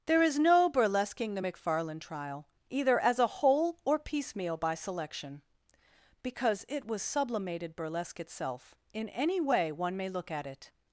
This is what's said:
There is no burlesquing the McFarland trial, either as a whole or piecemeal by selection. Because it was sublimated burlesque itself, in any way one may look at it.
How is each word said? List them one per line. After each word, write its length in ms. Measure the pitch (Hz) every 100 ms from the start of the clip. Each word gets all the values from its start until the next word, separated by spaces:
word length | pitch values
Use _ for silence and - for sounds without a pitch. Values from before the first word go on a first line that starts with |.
| -
There 160 | 330
is 160 | 330 285
no 300 | 320 349 359
burlesquing 680 | 269 214 196 208 - 226
the 60 | 196
McFarland 600 | 190 - 175 160 165 156
trial, 460 | - 156 143 143 - _ _
either 300 | 262 262 247
as 200 | - 247
a 80 | 240
whole 520 | - 277 285 339 339
or 140 | - 302
piecemeal 580 | - 294 269 202 175 160
by 180 | 160
selection. 640 | 160 - 180 151 - 139 143 _ _ _ _ _ _ _ _
Because 420 | - 247 247 202 -
it 160 | 285
was 180 | 214 214
sublimated 720 | - 285 262 226 190 170 170
burlesque 440 | 160 160 165 175 -
itself, 560 | 165 - 143 127 - _ _
in 160 | 214 220
any 320 | - 311 381
way 300 | 277 233 160
one 260 | 151 180 190
may 120 | 190
look 220 | 185 170
at 160 | 151 139
it. 240 | 135 - _ _